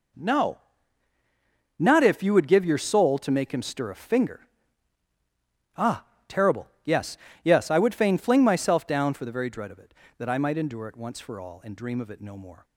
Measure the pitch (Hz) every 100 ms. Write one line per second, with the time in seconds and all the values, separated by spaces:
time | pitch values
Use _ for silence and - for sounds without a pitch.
0 | _ - 175 285 151 - _ _ _ _
1 | _ _ _ _ _ _ _ - 180 311
2 | - - 196 202 139 190 180 147 - 208
3 | 160 139 - 135 135 127 - - 113 92
4 | - 240 202 80 _ _ _ _ _ _
5 | _ _ _ _ _ _ _ - 226 113
6 | _ _ _ - 196 120 - _ - 156
7 | - - - - 160 165 - 160 226 -
8 | 214 185 - 262 254 175 - 170 - 143
9 | 143 135 120 123 123 113 101 92 - _
10 | _ _ 120 131 143 156 156 117 110 113
11 | 117 - - 104 90 85 113 101 120 123
12 | 107 101 104 98 92 85 _